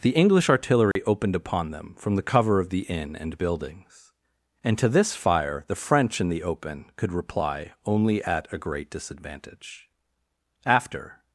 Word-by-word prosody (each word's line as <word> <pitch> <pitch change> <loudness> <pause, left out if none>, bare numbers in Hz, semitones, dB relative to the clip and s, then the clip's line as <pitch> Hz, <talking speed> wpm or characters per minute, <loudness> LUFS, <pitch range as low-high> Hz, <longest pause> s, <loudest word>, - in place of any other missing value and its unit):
The 125 +5 +2
English 185 0 +6
artillery 115 -8 +4
opened 105 -2 0
upon 85 -2 -4
them 75 0 -14
from 105 -1 -1
the 95 - 0
cover 110 -3 +3
of 90 -1 -1
the 95 0 -2
inn 80 -4 -7
and 80 +2 -9
buildings, 85 +1 -7 0.5
and 110 -1 +1
to 125 - +3
this 200 - +3
fire 70 -4 0
the - - -4
French 135 -6 +2
in 90 - 0
the 85 0 -4
open 75 -4 -7
could - - -4
reply 85 0 -4
only 105 0 +1
at - - -2
a - - -6
great - - -7
disadvantage. - - -13 0.8
After - - +1
95 Hz, 165 wpm, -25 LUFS, 85-115 Hz, 0.8 s, English